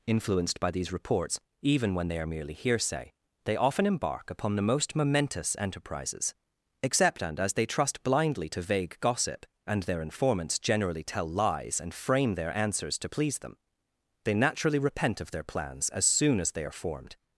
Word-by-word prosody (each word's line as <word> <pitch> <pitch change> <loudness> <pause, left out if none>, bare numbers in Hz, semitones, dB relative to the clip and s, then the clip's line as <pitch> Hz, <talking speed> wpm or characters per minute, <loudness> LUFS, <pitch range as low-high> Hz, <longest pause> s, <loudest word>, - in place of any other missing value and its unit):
Influenced 100 -6 +1
by 90 - 0
these 90 0 -4
reports, 90 - -1 0.2
even 140 -9 +2
when 85 -1 -1
they 85 -1 -3
are 80 - -4
merely 80 -2 -7
hearsay, 120 +2 0 0.3
they 105 - +1
often 135 - +3
embark 195 -6 -1
upon 105 -2 -3
the 100 - 0
most 130 +11 +2
momentous 145 -2 +2
enterprises; 100 -3 -3 0.5
except - - +4
and, 80 -1 -5
as 95 +1 +1
they 115 - +2
trust 140 +4 0
blindly 135 - +2
to 90 - -5
vague 90 -1 -2
gossip, - - 0 0.2
and 105 -2 0
their 85 -2 -2
informants 85 - 0
generally 95 -8 0
tell 80 - -4
lies 100 +7 0
and 85 +1 -10
frame 130 -2 +2
their 85 0 -4
answers 105 -3 0
to - - -7
please 150 -2 -1
them, - - -14 0.7
they 110 - +1
naturally 145 +6 +3
repent 140 0 0
of - - -10
their - - -6
plans 70 -1 -3
as - - +2
soon 145 -7 +6
as 85 - +1
they - - -6
are - - -6
formed. - - -8
105 Hz, 180 wpm, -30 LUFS, 85-135 Hz, 0.7 s, soon